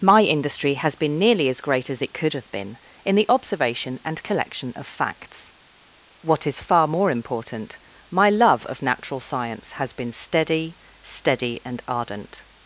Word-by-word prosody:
My 195 +3 +9
industry 145 -4 +2
has 150 0 -1
been 155 0 -1
nearly 205 - +5
as 130 -1 -2
great 130 -3 0
as 135 -3 -5
it - - -3
could 155 -1 0
have 135 -7 -8
been 100 +4 -8 0.3
in 195 - +2
the 210 +1 +5
observation 130 - +1
and 160 0 -5
collection 130 - -3
of - - -11
facts. - - -5 0.7
What 160 -2 +1
is 145 - -1
far 165 -3 +5
more 185 +6 +2
important, 115 -2 -6 0.3
my 200 +3 +5
love 230 +3 +5
of 130 - -8
natural 135 +1 -2
science 120 -3 -4
has 135 -4 -4
been 120 -2 -6
steady 160 +5 0 0.3
steady 120 -1 0
and 125 -1 -8
ardent. 115 -5 -6
145 Hz, 165 wpm, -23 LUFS, 125-165 Hz, 0.7 s, My